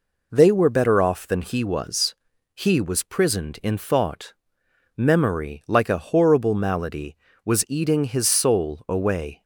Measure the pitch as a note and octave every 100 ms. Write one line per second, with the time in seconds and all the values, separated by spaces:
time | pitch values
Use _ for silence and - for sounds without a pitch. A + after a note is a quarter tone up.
0 | _ _ _ A#2 F3 G3+ D#3+ B2 A#2+ G#2
1 | F#2 F2+ - F#2 E2 B2 A2 E2 - -
2 | - - _ _ _ - G3+ E3 F2 F2+
3 | - - F3+ G2+ D2+ D2 G#2+ G#2+ - C#3
4 | F2+ C#2+ - _ _ _ _ _ _ -
5 | B2+ E3+ C3 E2+ D2 C#2+ - A#2 A2 F2+
6 | - - E3 D3 A2+ G#2+ G2 F#2 E2+ D2+
7 | D2 _ _ _ - A2+ - D3 D#3 D3+
8 | C#3 C3 A2+ - C3+ G#2+ D2+ D2+ - F#2+
9 | G2+ F#2 D2 D#2